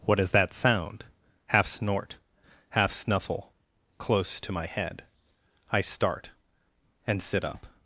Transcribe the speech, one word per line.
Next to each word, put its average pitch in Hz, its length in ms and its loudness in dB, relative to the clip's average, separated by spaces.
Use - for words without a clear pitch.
What 104 160 4
is 95 120 2
that 98 200 4
sound, 107 540 0
half 104 200 4
snort, - 480 -4
half 101 200 4
snuffle, - 600 -4
close - 400 0
to - 120 -10
my 85 140 -4
head? - 380 -6
I 104 100 2
start, - 500 -4
and 101 160 0
sit 87 240 0
up. - 260 -10